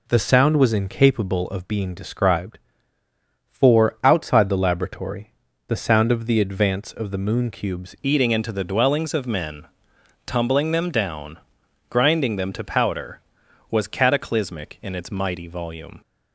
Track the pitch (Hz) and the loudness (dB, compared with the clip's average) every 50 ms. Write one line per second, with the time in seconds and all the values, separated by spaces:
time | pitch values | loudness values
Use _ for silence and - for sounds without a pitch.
0 | _ _ 127 113 - - 131 127 135 151 156 151 135 117 110 101 98 95 - - | _ _ 0 0 2 4 4 4 6 4 6 4 4 4 2 0 -2 -4 2 4
1 | 135 139 135 - 104 92 92 90 90 - - 95 87 - 107 104 98 92 90 90 | 4 4 4 2 -2 -2 0 -2 -2 -4 -6 -8 -6 -4 -4 -2 -2 -4 -6 -8
2 | 92 - - - 101 95 90 82 90 107 - - _ _ _ _ _ _ _ _ | -12 -14 -4 2 2 2 2 2 -2 -10 -16 -20 _ _ _ _ _ _ _ _
3 | _ _ _ _ _ _ _ _ _ _ _ _ 135 127 117 113 110 - - _ | _ _ _ _ _ _ _ _ _ _ _ _ 4 6 6 6 4 4 0 _
4 | - 131 156 165 - - - 117 104 95 98 92 95 90 87 87 92 90 - - | 4 4 4 4 2 2 4 4 4 4 2 0 2 0 0 0 -4 -8 -6 -8
5 | 95 92 98 101 104 _ _ _ _ _ _ _ _ - 117 - - - 117 107 | -8 -8 -8 -10 -12 _ _ _ _ _ _ _ _ -6 -6 -4 2 2 4 4
6 | 110 117 120 117 113 117 117 110 101 95 98 95 104 98 95 98 - - - - | 4 2 0 -2 0 0 2 2 2 0 0 0 0 0 0 -2 -8 -12 -8 -8
7 | 113 98 95 95 98 101 113 123 123 117 - - - 98 92 90 92 92 - _ | -6 -4 -4 -2 -2 0 0 0 -2 -4 -6 -6 -4 -4 -4 -4 -8 -14 -16 _
8 | - 135 147 143 127 117 113 110 113 117 98 98 92 87 98 107 120 139 143 156 | -4 -2 0 2 2 2 0 0 -2 -4 -4 -6 -4 -2 0 2 2 2 0 -2
9 | 160 151 - 147 123 127 107 95 82 78 76 73 73 - _ _ _ _ _ _ | -4 -4 -4 -4 -4 -2 -2 -2 -4 -6 -8 -12 -18 -20 _ _ _ _ _ _
10 | _ _ _ _ _ - - 120 120 120 135 139 151 160 160 165 175 175 147 120 | _ _ _ _ _ -4 -2 -2 0 2 0 0 0 0 -2 -2 -4 -2 -2 -2
11 | 101 87 78 76 73 73 69 - _ _ _ _ _ _ _ _ _ _ - 120 | -2 -2 -6 -10 -10 -12 -14 -16 _ _ _ _ _ _ _ _ _ _ 0 2
12 | 127 147 165 165 143 117 107 95 95 95 95 - 104 - - 131 120 104 85 80 | 2 2 2 0 0 -2 -2 -2 -4 -4 -6 -8 -10 -2 0 0 0 0 -2 -4
13 | 67 62 - _ _ _ _ _ _ _ _ _ _ _ 113 110 104 - - - | -8 -12 -14 _ _ _ _ _ _ _ _ _ _ _ -2 -2 -2 -2 0 2
14 | 131 127 139 135 - - 117 110 101 - 90 78 76 _ - _ - 98 92 90 | 2 2 2 0 -2 -2 -2 -2 -2 -4 -8 -12 -12 _ -16 _ -10 -8 -8 -8
15 | 87 - 101 95 98 92 90 87 87 87 87 87 85 82 82 80 80 - - - | -8 -8 -6 -4 -4 -4 -4 -6 -10 -10 -10 -8 -8 -8 -10 -12 -14 -16 -18 -20
16 | _ _ _ _ _ _ | _ _ _ _ _ _